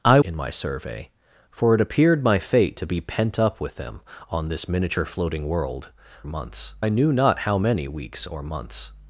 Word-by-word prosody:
I 130 +3 +9
in 85 - -8
my 70 -3 -5
survey, - - -3 0.4
for 115 -1 +3
it 110 - +3
appeared 150 +7 +4
my 105 -5 +5
fate 80 - +2
to - - -5
be 90 -1 -3
pent 105 +6 -2
up 110 -2 +2
with - - -7
them - - -11 0.3
on 80 -1 -3
this 80 +2 -2
miniature 90 0 -1
floating 80 -4 -4
world 80 -6 -4 0.4
months 80 +1 -7
I 110 - 0
knew 130 +9 +3
not 135 0 +4
how 105 -1 0
many 95 -7 0
weeks 75 +4 -6
or 80 -4 -9
months. 75 -4 -7
90 Hz, 190 wpm, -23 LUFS, 80-115 Hz, 0.4 s, I